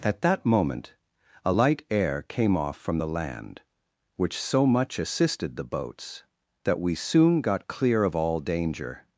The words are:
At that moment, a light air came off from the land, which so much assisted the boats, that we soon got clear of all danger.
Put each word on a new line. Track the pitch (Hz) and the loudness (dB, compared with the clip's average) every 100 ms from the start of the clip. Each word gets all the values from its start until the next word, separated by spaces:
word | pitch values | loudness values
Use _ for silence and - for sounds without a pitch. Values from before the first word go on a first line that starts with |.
At | 107 - | -2 0
that | 170 190 | 0 0
moment, | 113 113 76 62 - _ _ _ _ - | 2 2 2 -4 -12 _ _ _ _ -6
a | 95 | 0
light | 92 131 151 _ | 2 2 0 _
air | 104 85 71 - | 0 0 -2 -6
came | - 110 | -2 2
off | 90 73 71 | 2 -2 -6
from | - 82 | -4 -2
the | 80 | -2
land, | 82 78 57 52 50 _ _ _ _ _ - | -4 -6 -8 -14 -18 _ _ _ _ _ -4
which | 90 - | -4 -4
so | - 135 139 | 0 2 4
much | 123 131 - | 2 0 -4
assisted | 80 - 165 - 78 64 | -6 0 -2 0 -6 -6
the | |
boats, | 65 69 64 - - - _ _ _ _ | -6 -6 -6 -10 -16 -16 _ _ _ _
that | - 85 | -2 0
we | 90 82 | 0 -2
soon | - 165 165 165 | 2 6 6 4
got | 113 98 - | 0 -2 -4
clear | - 131 113 | -2 2 4
of | 98 80 | 2 0
all | 82 82 | -2 -2
danger. | 73 85 82 78 64 65 _ | -2 -2 -2 -4 -10 -12 _